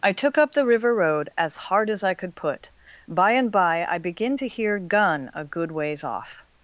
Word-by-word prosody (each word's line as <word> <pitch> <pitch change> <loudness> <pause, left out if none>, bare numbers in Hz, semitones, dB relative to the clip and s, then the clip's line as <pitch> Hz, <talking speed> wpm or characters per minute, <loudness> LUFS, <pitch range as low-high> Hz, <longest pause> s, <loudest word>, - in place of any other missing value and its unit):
I 200 - +4
took 280 +9 0
up 300 0 +4
the 285 -2 +3
river 235 0 +3
road 155 -7 +1
as 160 -2 0
hard 215 +3 0
as 205 -2 -2
I 190 -1 +2
could 180 -1 -11
put. - - -6 0.4
By 185 +4 +3
and 245 -1 +2
by 175 -4 +3
I 175 - 0
begin 185 +10 -3
to 270 -2 -4
hear 215 -3 -2
gun 180 -7 +1
a - - -8
good 165 +2 -6
ways 150 -1 -4
off. - - -9
195 Hz, 215 wpm, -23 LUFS, 165-230 Hz, 0.4 s, I